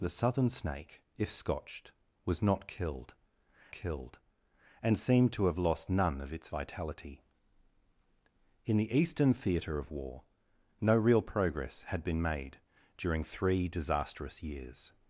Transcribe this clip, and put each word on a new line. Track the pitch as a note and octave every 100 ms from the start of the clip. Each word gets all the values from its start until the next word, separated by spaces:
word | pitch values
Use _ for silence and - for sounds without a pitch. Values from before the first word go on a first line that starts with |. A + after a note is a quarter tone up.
The | F2
Southern | - A#2+ B2+ B2
snake, | - D#2+ C#2 D2+ - _ -
if | G#2
scotched, | - - D2 - - - _ _ _
was | - F2
not | G2+ G2 -
killed | - F2 C2 B1 - _ _ _ _ -
killed, | - F2+ C#2+ B1 - _ _ _ _ - -
and | A2+ G#2+
seemed | - B2+ B2
to | - F#2+
have | E2+ E2+
lost | D#2+ -
none | F#2 F2+ C#2
of | C#2
its | D#2+ -
vitality. | D2+ C#2+ - D#2+ D2+ D2 C2+ _ _ _ _ _ _ _ _ _ _ _ _ _ _ -
In | G#2+
the | G#2+
Eastern | B2+ E3+ - C#3
theatre | A#2+ G2+ E2+ - D2+
of | C#2+
war, | C#2+ C2 B1+ _ _ _ _ _ _
no | G#2 A2+
real | A2 A#2
progress | G#2 G#2+ F#2 D2 C2 - -
had | F2
been | F2+ D#2+
made | E2 D2+ C2+ - _ _ _ -
during | F2+ D#2+
three | D#2 - F#2+ F#2 F2+
disastrous | F2 D#2 D2 C#2+ - C#2+ -
years. | D#2 C#2 B1+ - - _